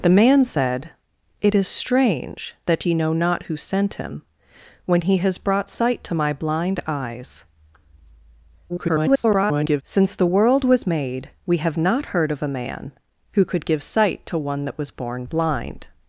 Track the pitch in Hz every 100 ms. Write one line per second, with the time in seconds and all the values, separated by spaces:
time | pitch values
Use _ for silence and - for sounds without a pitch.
0 | 175 185 233 277 247 151 127 127 165 _
1 | _ _ _ _ 208 196 190 - - 254
2 | 254 143 - - - _ - 165 180 165
3 | 160 165 170 175 - 151 - 190 202 -
4 | - 151 _ _ _ - - _ - 175
5 | 165 190 190 185 - 196 - - 240 240
6 | - 165 147 139 156 156 175 190 - 147
7 | 123 120 123 - - _ _ _ _ -
8 | - - - - _ _ _ 175 170 156
9 | 156 190 226 196 202 147 147 147 - -
10 | 190 - 180 185 226 269 254 247 - 160
11 | 131 127 135 _ - 170 160 156 165 233
12 | - 180 151 147 143 135 120 - - _
13 | _ _ _ - 180 170 - 151 - 220
14 | 208 - - 165 143 143 143 - 143 -
15 | 123 123 127 165 165 139 67 - - _